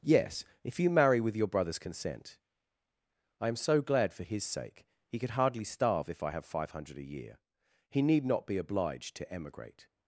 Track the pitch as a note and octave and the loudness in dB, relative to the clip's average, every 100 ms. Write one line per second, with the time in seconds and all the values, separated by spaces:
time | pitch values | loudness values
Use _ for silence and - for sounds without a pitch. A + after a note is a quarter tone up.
0 | - D3+ - - - _ - - F3 E3+ | 6 4 4 -10 -14 _ -8 0 4 6
1 | C#3 B2 A2+ G#2+ G#2 G2 E2+ E2 F#2 E2+ | 6 4 2 0 0 2 0 -4 -10 -6
2 | E2+ A#1+ - - _ _ _ _ _ _ | -8 -8 -14 -20 _ _ _ _ _ _
3 | _ _ _ _ A2+ A2+ - D3+ C#3 C3+ | _ _ _ _ -4 -2 2 2 4 2
4 | G2+ - E2+ G#2+ - - A1+ - _ _ | 2 -2 -6 -4 -4 -8 -8 -16 _ _
5 | _ A#2 A#2 A2+ C3 A#2+ G#2 - A#2+ F2 | _ -6 -4 2 2 0 -10 0 2 2
6 | D2+ E2+ D2+ D#2 - D#2+ D#2 D#2 D2 C#2 | 0 -4 -4 -6 -6 -6 -4 -8 -10 -12
7 | C#2 C#2+ A1+ A1 _ _ _ _ _ C#3 | -10 -10 -12 -18 _ _ _ _ _ 0
8 | C#3+ D#3 B2+ A2+ - F#2+ D#2+ G2 E2 B1+ | 4 2 2 -2 0 -4 -2 -2 -2 -4
9 | - - - F2+ D2 - A1+ _ - _ | -12 -12 -10 -10 -10 -12 -16 _ -20 _